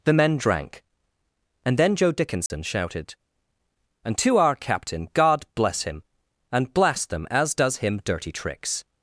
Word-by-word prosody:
The 155 - +5
men 155 0 +4
drank, 130 - -2 0.8
and 125 0 +1
then 180 +6 +5
Joe 180 -2 +3
Dickinson 90 - -3
shouted: - - -5 0.9
''And 115 -1 -4
to 250 -2 +4
our 145 - +5
captain, 85 -8 -5
God 160 -2 +4
bless 110 -6 0
him, 75 -2 -8 0.5
and 125 +1 -1
blast 190 0 +2
them 80 -2 -6
as 150 0 +2
does 130 -3 +1
him 105 -4 -2
dirty - - -4
tricks!" - - -5
130 Hz, 155 wpm, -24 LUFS, 105-160 Hz, 0.9 s, The